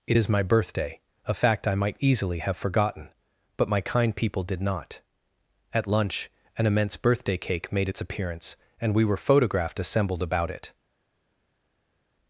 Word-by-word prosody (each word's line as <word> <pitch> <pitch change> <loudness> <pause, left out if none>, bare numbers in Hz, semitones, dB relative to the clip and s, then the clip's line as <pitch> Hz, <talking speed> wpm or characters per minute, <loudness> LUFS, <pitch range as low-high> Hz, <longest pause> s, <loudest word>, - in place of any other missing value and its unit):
It 115 - +4
is 115 -2 +4
my 100 -2 +3
birthday, 110 +3 0 0.2
a - - 0
fact 110 -3 +2
I 100 - +2
might 100 +1 -1
easily 105 -11 +2
have 95 +3 -2
forgotten, 105 +3 -1 0.5
but - - +2
my 100 -1 +1
kind 115 +2 +1
people 100 -3 -2
did 95 -1 -5
not. 95 -3 -4 0.7
At - - -1
lunch 105 -2 0 0.3
an 115 - +2
immense 105 -1 +2
birthday 120 -6 +1
cake 90 -1 -5
made 95 -1 0
its 95 - 0
appearance 85 -4 -3 0.2
and 115 -2 0
we 110 +1 +4
were 105 -2 +1
photographed 120 -11 +2
assembled 95 -1 +3
about 85 -1 -1
it. - - -11
100 Hz, 160 wpm, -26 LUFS, 95-110 Hz, 0.7 s, It